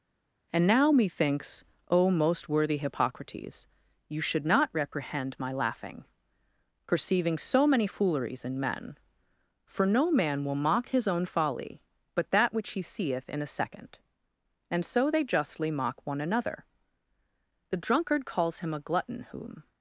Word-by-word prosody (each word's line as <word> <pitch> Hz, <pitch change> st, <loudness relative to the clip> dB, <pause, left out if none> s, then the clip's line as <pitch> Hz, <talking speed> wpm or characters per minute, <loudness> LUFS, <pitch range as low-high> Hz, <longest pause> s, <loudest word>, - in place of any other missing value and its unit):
And 170 Hz, +1 st, +3 dB
now, 260 Hz, +10 st, +6 dB
methinks, 165 Hz, -, +1 dB, 0.3 s
O 180 Hz, +2 st, +5 dB
most 165 Hz, -2 st, +1 dB
worthy 150 Hz, 0 st, +2 dB
Hippocrates, 140 Hz, -1 st, -4 dB, 0.4 s
you 155 Hz, +1 st, -5 dB
should 160 Hz, -1 st, 0 dB
not 280 Hz, -, +4 dB
reprehend 145 Hz, -3 st, -4 dB
my 130 Hz, -1 st, -4 dB
laughing, 135 Hz, 0 st, -4 dB, 0.8 s
perceiving 170 Hz, -3 st, +1 dB
so 265 Hz, -, +3 dB
many 260 Hz, -7 st, +5 dB
fooleries 140 Hz, -, -2 dB
in 130 Hz, +1 st, -4 dB
men; 135 Hz, -1 st, -4 dB, 0.7 s
for 195 Hz, -, 0 dB
no 255 Hz, -, +3 dB
man 150 Hz, -, +2 dB
will 140 Hz, 0 st, -2 dB
mock 155 Hz, +12 st, +1 dB
his 255 Hz, -4 st, +1 dB
own 180 Hz, -1 st, +1 dB
folly, 155 Hz, -7 st, -3 dB, 0.3 s
but -, -, -1 dB
that -, -, +5 dB
which 220 Hz, -2 st, -3 dB
he 190 Hz, -, -4 dB
seeth 135 Hz, -8 st, -4 dB
in 150 Hz, 0 st, -4 dB
a 145 Hz, -, -6 dB
second, -, -, -7 dB, 0.7 s
and 175 Hz, 0 st, 0 dB
so 255 Hz, -, +2 dB
they 315 Hz, -1 st, +2 dB
justly 155 Hz, -, -1 dB
mock 135 Hz, -3 st, -3 dB
one 145 Hz, 0 st, -4 dB
another. 220 Hz, +10 st, -2 dB, 1.1 s
The 190 Hz, -, -1 dB
drunkard 280 Hz, -, +1 dB
calls 165 Hz, -1 st, -2 dB
him 165 Hz, -3 st, -4 dB
a 150 Hz, -, -4 dB
glutton 185 Hz, -, -3 dB
whom -, -, -13 dB
165 Hz, 150 wpm, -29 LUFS, 145-220 Hz, 1.1 s, now